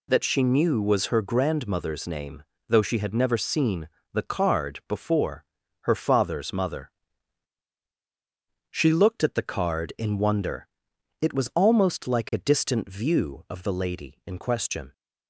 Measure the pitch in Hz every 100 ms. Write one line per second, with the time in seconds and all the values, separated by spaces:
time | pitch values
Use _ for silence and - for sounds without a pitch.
0 | - 120 - - 127 131 170 120 104 101
1 | - 117 101 120 143 156 107 90 80 76
2 | - 78 71 73 - _ _ 113 104 113
3 | 101 113 127 117 - 156 127 90 78 _
4 | _ 107 - - 196 95 71 71 _ 104
5 | - 165 90 69 _ _ _ _ - 110
6 | - 127 92 78 69 95 92 69 69 _
7 | _ _ _ _ _ _ _ _ _ _
8 | _ _ _ _ _ _ _ - 160 160
9 | 208 - 147 - - - 87 80 82 -
10 | 110 104 104 104 92 67 - _ _ _
11 | _ _ 160 - 120 - 202 233 190 -
12 | - 123 110 104 - 143 - 117 - 95
13 | 123 170 78 67 - 92 98 92 92 87
14 | 69 _ - 92 - - - - 67 _
15 | _ _